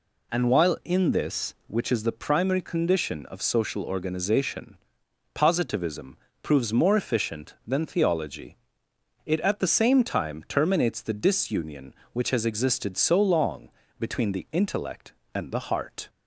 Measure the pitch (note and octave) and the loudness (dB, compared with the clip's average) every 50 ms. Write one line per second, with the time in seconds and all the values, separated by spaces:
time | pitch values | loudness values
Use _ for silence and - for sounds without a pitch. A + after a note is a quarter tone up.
0 | _ _ _ _ _ _ A#2+ A#2+ B2 A#2+ B2 D3 E3+ F#3 D#3 - _ - F3 F#3+ | _ _ _ _ _ _ -2 0 2 4 6 6 4 4 2 -2 _ -2 2 2
1 | F#3+ D#3 G#2+ F2 D2+ E2 - - - - - _ _ - - A#2 - - B2+ A2 | 2 4 2 2 0 -2 -4 -6 -8 -8 -10 _ _ -4 -4 -2 0 0 -2 0
2 | G#2+ A#2 - _ - - D3 D#3+ F#3+ F#3+ F#3 F#3 F3+ - - E3 E3+ E3+ F#3 F#3 | 0 -2 -4 _ -2 0 0 2 2 0 0 -2 -2 -4 -4 -2 0 0 0 0
3 | - - F2 D2+ C2+ - - F#2 - - - A#2 G#2+ - - G#2 F2 C2 F#2+ F#2+ | 0 -4 -6 -8 -8 -12 -10 -6 -6 0 0 0 0 0 -4 -6 -4 -2 -4 -4
4 | F2+ F2+ F#2 F2+ F2+ F#2+ A2 C3 C3 - - - - - F#2 _ _ _ _ _ | -4 -4 -4 -4 0 0 0 0 0 -2 -8 -10 -12 -14 -20 _ _ _ _ _
5 | _ _ _ _ _ _ _ - D3+ D#3+ E3+ F3 E3 B2 - F#2+ F2 E2 D2 D2+ | _ _ _ _ _ _ _ 2 2 4 4 2 -2 -2 -2 -2 -2 -4 -4 -6
6 | C#2 C2+ D2+ _ _ _ _ _ - - D3+ C#3 A#2+ G#2 A2 A#2+ D#3 F#3+ G#3 G#3 | -12 -14 -18 _ _ _ _ _ 0 2 2 2 2 2 2 4 4 4 4 2
7 | - - B2 G#2+ - - E2+ D2+ D2+ - - _ _ A2 B2+ D3 D#3+ - - F3+ | 0 0 -2 -2 -2 -4 -6 -10 -12 -14 -18 _ _ -4 -2 -2 -2 -2 0 2
8 | D3 F#2+ E2+ D#2+ D#2 D2+ C#2+ D#2 C2 C2 - _ _ _ _ _ _ _ _ _ | 4 4 2 0 -2 -8 -8 -12 -14 -14 -16 _ _ _ _ _ _ _ _ _
9 | _ _ _ _ _ - D#3 D#3 - G3 G3+ _ - E3 - - A3 A#3+ C4+ C4+ | _ _ _ _ _ -2 -2 0 2 0 0 _ 0 0 2 2 4 4 6 4
10 | A#3 - - A2+ D#2+ D#2 D2+ D#2 - _ - C#3 D3+ F3+ F#3+ E3+ B2+ A#2 - - | 4 2 0 -2 -2 -2 -6 -8 -10 _ 0 0 2 2 2 2 2 2 0 -2
11 | - - G#2+ G#2 A2 F#3+ G3 - - - A2 F2+ D#2 D#2 D2 C2+ C2+ C#2 - _ | -6 -6 -4 2 2 2 2 2 -2 -2 -2 -2 -2 -4 -8 -10 -12 -14 -16 _
12 | - _ _ A#2+ B2 - - A#2+ A2 A#2 G#2+ G#2 A#2+ C3 - - - G2+ F#2 - | -20 _ _ -4 -2 0 0 0 0 0 0 0 0 0 0 0 -4 -6 -2 -2
13 | - - E3+ G3 G#3 G3 F3+ D#3+ C#3 F#2 C2+ A#1 A#1+ - _ _ _ _ _ _ | 2 2 4 4 4 4 4 2 2 0 -2 -6 -14 -20 _ _ _ _ _ _
14 | A#2+ A2+ - - A#2 G#2 F#2 F#2+ - _ - E3+ G3+ - - G2+ C#2+ C2+ C2+ - | -6 -4 0 0 0 0 0 -2 -4 _ 0 0 0 0 0 -4 -4 -4 -8 -10
15 | _ - _ _ _ _ _ G2+ E2+ C#2 - B2 - - G#2+ D#2+ - - _ - | _ -20 _ _ _ _ _ -6 -6 -4 -4 -6 -2 -2 -2 -2 -2 -6 _ -16
16 | - - _ _ _ | -16 -16 _ _ _